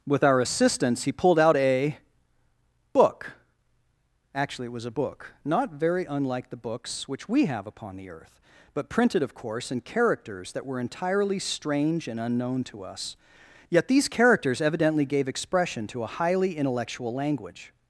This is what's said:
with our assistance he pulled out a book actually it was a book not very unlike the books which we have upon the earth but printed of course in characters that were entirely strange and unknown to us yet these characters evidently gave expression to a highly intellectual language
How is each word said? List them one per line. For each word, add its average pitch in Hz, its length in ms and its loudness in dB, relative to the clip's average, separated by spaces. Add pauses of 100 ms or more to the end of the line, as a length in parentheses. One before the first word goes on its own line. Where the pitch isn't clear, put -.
with 139 160 4
our 135 160 6
assistance 127 640 2
he 139 80 0
pulled 175 280 6
out 156 180 6
a 135 420 2 (960)
book - 400 4 (1000)
actually 135 320 -4
it 117 60 -10
was 120 140 -8
a 120 60 -6
book - 440 -6 (100)
not 185 280 0
very 165 320 0
unlike 135 460 -4
the - 60 -12
books - 540 -10
which 135 200 -10
we 262 180 2
have 110 200 -4
upon 101 300 -14
the 95 140 -14
earth - 300 -20 (340)
but 139 160 -4
printed 233 320 2
of 127 120 -4
course 113 380 -8
in 123 80 -4
characters 123 720 -2
that 131 140 -8
were 131 140 -6
entirely 196 580 -2
strange 151 720 -2
and 113 120 -6
unknown 123 440 -2
to 101 180 -14
us 92 340 -12 (540)
yet 165 180 4
these 277 200 4
characters 208 520 4
evidently 156 460 2
gave 139 220 0
expression 147 600 -2
to 120 140 -8
a 110 60 -6
highly 185 500 -2
intellectual 123 560 -2
language 131 580 -6 (180)